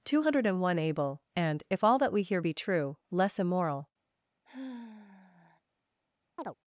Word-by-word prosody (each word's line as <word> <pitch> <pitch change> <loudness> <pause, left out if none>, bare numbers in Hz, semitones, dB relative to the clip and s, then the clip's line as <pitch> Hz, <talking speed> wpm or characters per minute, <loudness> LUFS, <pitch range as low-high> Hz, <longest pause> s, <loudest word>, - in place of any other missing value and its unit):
Two 300 +1 +2
hundred 285 -8 +2
one 180 -2 +1
able, 150 -3 -2
and, 160 -4 -1
if 190 +1 -2
all 225 +4 +7
that 270 -5 +1
we 205 - +3
hear 190 -1 -1
be 170 -2 -2
true, 155 -3 -2
less 190 +3 +1
immoral. 175 -7 -1
180 Hz, 125 wpm, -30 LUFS, 155-200 Hz, -, all